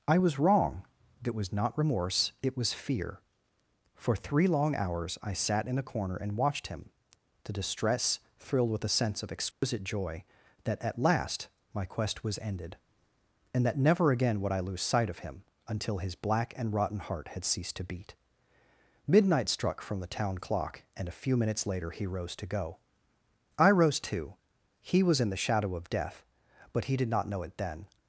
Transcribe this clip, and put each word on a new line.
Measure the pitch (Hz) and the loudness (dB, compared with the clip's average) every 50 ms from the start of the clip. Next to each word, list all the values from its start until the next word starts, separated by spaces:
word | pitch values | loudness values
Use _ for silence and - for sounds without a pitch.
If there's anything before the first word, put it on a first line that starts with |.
| _ | _
I | - 156 | 4 4
was | 185 185 175 139 139 | 6 6 4 2 4
wrong; | 147 185 208 185 101 69 65 95 - _ _ _ _ _ _ _ 117 | 4 4 6 4 4 0 -2 -6 -12 _ _ _ _ _ _ _ -4
it | 120 113 | -4 -2
was | 110 101 92 | -2 -4 -2
not | 107 101 107 120 - | 0 0 0 0 0
remorse: | - 151 156 127 95 90 92 - - - - _ _ | 0 0 2 2 0 0 0 -2 -2 -2 -4 _ _
it | - 131 131 | -4 -2 -2
was | 131 117 - | -2 -4 -4
fear. | - - - - 139 101 82 82 98 - _ _ _ _ _ _ _ _ _ _ _ _ _ _ _ | -4 -6 -4 -2 -2 -2 -2 -6 -8 -14 _ _ _ _ _ _ _ _ _ _ _ _ _ _ _
For | - - - 110 | -4 0 0 0
three | - - - 143 147 180 | 0 0 0 2 4 4
long | 190 165 143 147 156 147 | 4 4 2 2 2 2
hours | - 101 90 85 85 85 82 - - | 0 -2 -2 -2 -2 -4 -6 -8 -6
I | - 104 92 | -6 -6 -4
sat | - - - 104 107 110 123 | -2 0 0 0 0 0 0
in | 127 135 | -2 -2
a | |
corner | 131 - - 113 98 95 90 | -4 -4 -4 -2 -2 -2 -2
and | - - 101 101 | -4 -4 -4 -2
watched | 107 131 143 143 - - - | 0 0 0 0 -2 -8 -10
him; | 82 78 - - _ _ _ _ _ _ _ _ _ _ _ | -12 -12 -12 -18 _ _ _ _ _ _ _ _ _ _ _
the | - | -6
distress | 101 98 92 - - - - 107 123 127 - - - - _ _ _ _ | -6 -4 -4 -6 -4 0 2 2 2 2 0 -2 -2 -4 _ _ _ _
thrilled | - - - 131 120 113 | -6 0 2 2 2 2
with | 110 104 - | 0 0 0
a | 104 | 0
sense | - - 123 107 101 - | 0 0 0 0 -2 -4
of | - 95 | -8 -8
exquisite | 87 - - - _ _ - 117 123 107 95 | -6 -6 -8 -8 _ _ -2 -2 -2 -4 -4
joy | - 113 101 95 85 80 80 - _ _ _ _ _ _ _ _ | -4 -4 -4 -4 -4 -6 -8 -12 _ _ _ _ _ _ _ _
that | 110 104 - | -4 -4 -2
at | - 113 - 117 | -4 -6 -2 2
last | 127 165 175 104 - 113 - - - - _ _ _ _ - | 2 4 4 2 0 -4 -6 -10 -10 -14 _ _ _ _ -6
my | 104 92 | -6 -6
quest | - - - 110 107 - - - | -4 -2 -2 -2 -2 -4 -4 -4
was | 110 101 - | -6 -6 -4
ended, | 107 107 98 92 90 85 - - _ _ _ _ _ _ _ _ _ _ _ _ _ _ - | -6 -6 -6 -6 -8 -10 -14 -16 _ _ _ _ _ _ _ _ _ _ _ _ _ _ 0
and | 127 123 | 2 2
that | 120 - 143 | 4 4 4
never | 131 151 170 - 175 147 | 6 4 6 6 4 4
again | 127 120 127 120 107 101 | 4 4 2 2 2 2
would | 98 98 | 0 0
I | 95 95 | 0 0
lose | 90 95 95 87 | 0 -2 -4 -4
sight | - - - 120 117 98 | -2 2 2 2 2 0
of | 85 - | -4 -8
him | - 80 65 98 - _ _ _ _ - | -10 -10 -10 -12 -18 _ _ _ _ -6
until | 110 104 - - 104 92 | -6 -4 -2 -2 -2 -2
his | 95 95 90 | -4 -4 -6
black | _ - 104 107 113 117 - - | _ 0 0 2 0 0 -4 -4
and | - 120 110 | -4 -4 -2
rotten | 104 104 101 - 107 101 | 0 0 0 0 -2 -6
heart | - - 98 78 - - | -4 -4 -6 -6 -6 -10
had | - 92 - | -10 -6 -4
ceased | - - - 87 - - | -4 -4 -4 -6 -8 -8
to | - 90 | -8 -8
beat. | - 90 87 101 - - _ _ _ _ _ _ _ _ _ _ _ _ _ _ _ _ _ _ | -8 -8 -12 -12 -16 -20 _ _ _ _ _ _ _ _ _ _ _ _ _ _ _ _ _ _
Midnight | - 156 208 196 190 170 131 107 - | 6 6 6 8 6 4 2 2 0
struck | - - - 92 - - | -2 0 0 -2 -2 -2
from | - - 107 95 | -6 -6 -6 -6
the | 92 | -6
town | - - - 110 98 95 90 | -6 -4 -4 -2 -2 -2 -4
clock, | - - 110 92 76 76 - - - _ _ | -2 -2 0 0 0 -4 -8 -14 -20 _ _
and | - 92 85 | -8 -8 -8
a | |
few | - - - 131 131 | -8 -6 -2 0 2
minutes | 120 113 110 104 - - | 2 2 0 0 -2 -2
later | 104 95 92 82 82 | -2 -2 -2 -4 -6
he | - - 104 | -6 -4 -4
rose | 90 92 92 87 87 - | -4 -4 -4 -6 -6 -8
to | - - | -10 -8
go. | 92 - 101 87 80 82 _ _ _ _ _ _ _ _ _ _ _ _ _ _ _ _ - | -4 -4 -4 -4 -6 -8 _ _ _ _ _ _ _ _ _ _ _ _ _ _ _ _ 6
I | 156 190 | 6 8
rose | 208 180 165 151 139 - | 8 8 6 4 4 0
too. | - - - 90 76 - - _ _ _ _ _ _ _ _ _ | -4 -4 -4 -4 -4 -6 -12 _ _ _ _ _ _ _ _ _
He | _ - - 185 | _ 2 4 4
was | 190 175 160 131 | 6 6 4 4
in | 120 104 | 4 0
the | 98 | 0
shadow | - - - 117 107 101 95 90 | -2 0 2 2 2 2 0 -4
of | 85 82 - | -4 -4 -2
death, | - 98 78 - - - _ _ _ _ _ _ _ - - - | -2 -2 -2 -4 -8 -16 _ _ _ _ _ _ _ -20 -20 -4
but | - 120 - | -4 -2 0
he | - 135 | 0 0
did | 123 131 113 | 0 0 2
not | 113 107 92 98 | 2 0 0 0
know | 101 95 | -4 -4
it | 87 76 _ - | -6 -8 _ -6
then. | 101 87 78 80 95 - _ _ _ | -6 -6 -6 -8 -12 -16 _ _ _